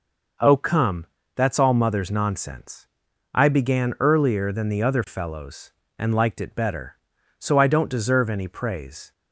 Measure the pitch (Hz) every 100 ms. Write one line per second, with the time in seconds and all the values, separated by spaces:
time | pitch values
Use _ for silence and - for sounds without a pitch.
0 | _ _ _ _ 120 143 - 170 117 87
1 | - _ _ - 131 - 135 120 113 101
2 | 92 104 104 98 - 64 - - _ _
3 | _ _ _ - 147 139 123 127 123 -
4 | 143 156 139 104 101 101 107 104 117 131
5 | 104 - 85 78 69 - - _ _ -
6 | 113 110 113 - 98 - 113 82 65 _
7 | _ _ _ _ - 143 139 151 156 127
8 | 107 131 113 101 92 - 120 90 69 -
9 | - _ _